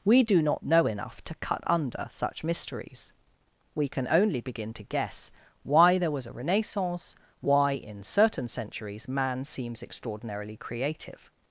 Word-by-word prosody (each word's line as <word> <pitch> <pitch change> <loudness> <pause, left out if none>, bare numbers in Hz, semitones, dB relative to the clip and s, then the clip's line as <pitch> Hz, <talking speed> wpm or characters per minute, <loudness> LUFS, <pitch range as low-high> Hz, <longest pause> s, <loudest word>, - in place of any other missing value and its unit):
We 235 +6 +7
do 200 -7 +4
not 150 -1 0
know 165 +2 +5
enough 105 -2 -6
to - - -5
cut - - -4
under 160 -7 0
such - - -2
mysteries. 170 +1 -2 0.6
We 150 -2 +1
can 130 -2 -4
only 165 - +4
begin 110 -3 -7
to 105 - -6
guess - - -4 0.3
why 175 +5 +7
there 170 -3 0
was 135 -5 -3
a - - -11
Renaissance, 180 - 0 0.3
why 140 0 +4
in 105 -7 -7
certain 200 - +4
centuries 110 -1 -2
man 130 -1 -1
seems 120 -5 0
extraordinarily 105 -1 -4
creative. 135 +9 -5
140 Hz, 150 wpm, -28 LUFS, 115-170 Hz, 0.6 s, We